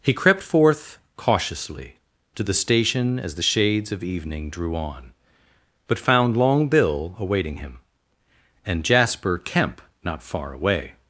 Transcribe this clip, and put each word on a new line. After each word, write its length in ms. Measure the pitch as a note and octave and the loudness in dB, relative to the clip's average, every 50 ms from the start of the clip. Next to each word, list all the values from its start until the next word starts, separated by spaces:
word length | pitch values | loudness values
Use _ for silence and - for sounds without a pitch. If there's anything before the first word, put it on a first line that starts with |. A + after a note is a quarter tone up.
He 120 | _ - B2 | _ 0 0
crept 300 | - - F#3 G3 F#3+ | 4 4 4 4 4
forth 560 | - - - D#3+ D#3 D#3 D3+ D3+ - - - - _ _ _ | -2 0 4 6 6 6 4 2 -6 -20 -20 -20 _ _ _
cautiously 840 | - - - A2 F2+ - - E2 D2+ - - D#2+ D2 C#2 - - _ _ _ _ _ _ _ _ | -2 2 2 2 2 2 -4 -8 -10 -10 -12 -12 -12 -14 -16 -18 _ _ _ _ _ _ _ _
to 80 | - G2 | -6 -4
the 100 | F#2+ F#2 | -2 -2
station 640 | - - - A#2+ A#2 A2+ - - C3 B2 B2 B2+ | -2 0 2 2 2 2 0 -2 0 -2 -2 -2
as 160 | B2+ - F2 D#2+ | -2 -6 -8 -6
the 80 | F2 | -4
shades 520 | E2+ - - A2 G#2 G#2 G#2 G#2+ G#2 G#2 | -2 0 2 2 2 2 2 0 -2 -4
of 120 | G#2+ F2+ F2 | -8 -6 -4
evening 460 | F2+ F#2 F2 D#2 D#2 D#2 D2+ D#2 D2+ | -6 -6 -6 -6 -6 -6 -6 -8 -8
drew 260 | D2+ F2+ E2+ E2 E2 | -6 -6 -4 -4 -2
on, 380 | E2 D#2 D2+ C#2+ C2 B1+ B1+ _ _ _ _ _ _ _ _ _ _ _ _ _ _ _ - | -4 -4 -6 -8 -12 -18 -20 _ _ _ _ _ _ _ _ _ _ _ _ _ _ _ -4
but 100 | A#2+ - | -4 -2
found 380 | - - B2+ B2 B2 A#2+ A2 | 2 4 4 4 4 2 2
Long 320 | A#2 B2+ C3 C#3 D3 D3+ C#3 | 2 2 4 4 2 2 2
Bill 480 | D3+ D#3 A#2 E2 D2 C#2+ D#2 F2 F#2 G#2 | 2 2 2 2 0 -2 -6 -8 -8 -8
awaiting 400 | G2+ F#2 G2+ G2 E2+ D#2 D2 D2 | -2 0 0 0 0 -2 -6 -8
him, 200 | D2 C#2 B1+ - _ _ _ _ _ _ _ _ _ _ _ _ _ _ _ _ _ | -12 -14 -14 -18 _ _ _ _ _ _ _ _ _ _ _ _ _ _ _ _ _
and 180 | - F2+ E2 D#2+ | -4 -4 -2 2
Jasper 540 | - A#2+ B2 A#2+ A2+ - - - G2 F2 E2+ | 4 4 4 4 2 -2 -4 -2 -2 -2 -2
Kemp 420 | - - - F3+ B2+ C#2 B1 - - _ _ _ - | -4 -2 0 0 0 0 -4 -12 -20 _ _ _ -8
not 180 | F2+ D#2+ D#2 | -8 -8 -8
far 300 | - - - E2+ C#2+ C#2 | -8 -8 -8 -6 -6 -8
away. 440 | C2+ C2 F2 G2 G2 D#2 C2 B1+ - _ _ | -8 -2 0 0 0 0 -2 -8 -16 _ _